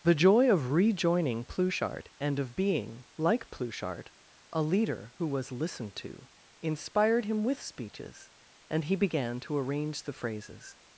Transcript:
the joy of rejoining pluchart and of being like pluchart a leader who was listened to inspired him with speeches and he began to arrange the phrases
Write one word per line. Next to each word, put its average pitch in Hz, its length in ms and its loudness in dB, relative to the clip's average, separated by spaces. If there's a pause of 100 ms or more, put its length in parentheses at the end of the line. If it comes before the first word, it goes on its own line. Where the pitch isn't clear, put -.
the 170 120 6
joy 202 340 6
of 147 220 2
rejoining 170 720 2
pluchart - 640 -2 (100)
and 143 200 0
of 123 160 -6
being 127 500 -2 (120)
like 165 340 2
pluchart - 580 -6 (420)
a 160 120 0
leader 156 540 0
who 170 100 -2
was 135 240 -2
listened 123 460 -6
to - 300 -12 (320)
inspired 208 680 0
him 214 200 -2
with 262 180 -2
speeches - 720 -12 (400)
and 160 140 0
he 175 100 0
began 135 460 0
to 147 160 -4
arrange 147 480 -2
the 139 80 -6
phrases 110 640 -8 (200)